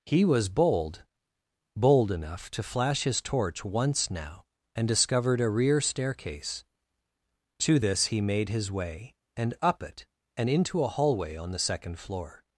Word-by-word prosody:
He 165 Hz, +7 st, +4 dB
was 120 Hz, -, +3 dB
bold 95 Hz, -, +1 dB, 0.7 s
bold 125 Hz, -5 st, +6 dB
enough 85 Hz, -1 st, -8 dB
to -, -, -5 dB
flash 125 Hz, +6 st, -1 dB
his 135 Hz, -6 st, +1 dB
torch 130 Hz, -3 st, -3 dB
once 120 Hz, +7 st, 0 dB
now, 85 Hz, +1 st, -10 dB, 0.3 s
and 115 Hz, 0 st, -1 dB
discovered 125 Hz, +2 st, +3 dB
a 120 Hz, -2 st, +2 dB
rear 130 Hz, +7 st, +3 dB
staircase. 135 Hz, -, -3 dB, 0.9 s
To 155 Hz, -2 st, +5 dB
this 100 Hz, -8 st, +3 dB
he 110 Hz, -2 st, -2 dB
made 100 Hz, 0 st, 0 dB
his 105 Hz, -2 st, -3 dB
way, 95 Hz, -, -8 dB, 0.2 s
and 115 Hz, 0 st, -2 dB
up 175 Hz, +1 st, +2 dB
it, -, -, -14 dB, 0.3 s
and 120 Hz, 0 st, -1 dB
into 175 Hz, +4 st, +1 dB
a -, -, 0 dB
hallway 135 Hz, -, 0 dB
on 85 Hz, +2 st, -9 dB
the 90 Hz, -, -7 dB
second 85 Hz, +1 st, -2 dB
floor. 90 Hz, -2 st, -10 dB
115 Hz, 155 wpm, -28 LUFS, 95-135 Hz, 0.9 s, bold